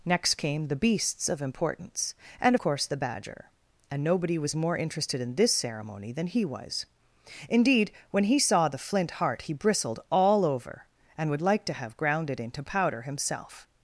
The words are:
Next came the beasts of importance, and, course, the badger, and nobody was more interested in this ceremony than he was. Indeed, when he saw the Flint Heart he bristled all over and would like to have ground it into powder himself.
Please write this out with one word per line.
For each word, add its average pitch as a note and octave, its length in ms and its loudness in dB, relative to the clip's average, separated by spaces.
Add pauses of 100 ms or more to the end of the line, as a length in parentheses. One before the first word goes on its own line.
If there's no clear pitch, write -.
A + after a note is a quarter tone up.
Next F3 300 2
came D3+ 320 -4
the C#3+ 80 -2
beasts - 540 0
of D3+ 120 -2
importance, - 720 -4 (240)
and, B3 200 4
course, C#3+ 280 0
the D3 100 -2
badger, - 540 -8 (400)
and C#3+ 120 -2
nobody E3+ 360 2
was D3 160 -2
more D#3+ 220 0
interested D3 440 -4
in B2 160 -4
this A3+ 160 4
ceremony G#2+ 580 -6
than D#3 160 -4
he G#3+ 180 0
was. - 420 -8 (640)
Indeed, A#3 420 4 (200)
when G3+ 140 2
he C4 140 4
saw E3+ 300 4
the C3+ 100 -4
Flint F#3 340 -2
Heart C#3 300 -2
he E3 100 -6
bristled C#3+ 480 0 (100)
all F#3+ 340 6
over C3+ 400 -2 (320)
and D#3 140 0
would C#3+ 120 0
like G3+ 240 2
to D#3 60 -2
have A#2 240 -8
ground D#3 320 0
it B2+ 120 -4
into B2 220 -8
powder D#3 400 0
himself. - 640 -6 (160)